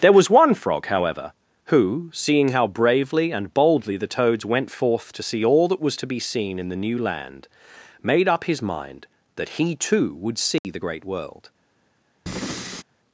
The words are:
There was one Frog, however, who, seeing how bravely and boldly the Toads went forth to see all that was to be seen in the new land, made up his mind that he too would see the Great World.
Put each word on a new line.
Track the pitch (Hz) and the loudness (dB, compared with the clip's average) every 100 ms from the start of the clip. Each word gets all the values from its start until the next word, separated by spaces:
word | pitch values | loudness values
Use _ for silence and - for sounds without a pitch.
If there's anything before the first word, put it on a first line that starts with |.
There | 175 196 | 8 8
was | 185 | 8
one | 240 320 | 6 6
Frog, | - - 76 - | 4 0 -4 -2
however, | 98 87 73 71 _ _ _ | 0 0 -4 -10 _ _ _
who, | - 151 95 135 170 | 2 2 4 -2 -8
seeing | - - 147 139 | -6 0 2 2
how | 127 113 | 2 0
bravely | 95 117 131 135 160 165 | 2 2 4 0 -2 -2
and | 117 101 | -4 -2
boldly | 135 156 156 107 98 | 2 4 4 0 -4
the | 101 | -4
Toads | - 120 117 | 0 2 0
went | 104 123 123 | 0 -2 -2
forth | - 127 117 - | -2 0 0 -4
to | - | -12
see | - 113 | -6 -2
all | 110 147 175 | 4 4 2
that | 190 | 0
was | 151 | -2
to | - 131 | -4 -8
be | 123 | -8
seen | - 120 101 92 | -6 -4 -4 -6
in | 90 | -6
the | 92 | -4
new | 104 120 | -4 -2
land, | 110 80 65 67 - _ - - - _ | -4 -6 -10 -18 -20 _ -20 -20 -20 _
made | 107 156 185 | 0 2 2
up | 170 | 0
his | - 143 | -2 -4
mind | 107 80 69 67 - _ _ - | -4 -6 -10 -16 -20 _ _ -10
that | 82 - | -8 -2
he | 165 | -2
too | 147 - 214 110 71 | -2 -2 0 0 -4
would | 107 117 | -8 -4
see | - 120 95 | -4 -4 -6
the | 82 | -8
Great | 87 80 | -8 -8
World. | - 92 73 - - _ _ _ _ _ _ _ - - - - - - - _ _ | -8 -8 -8 -14 -20 _ _ _ _ _ _ _ -12 -10 -8 -10 -12 -14 -18 _ _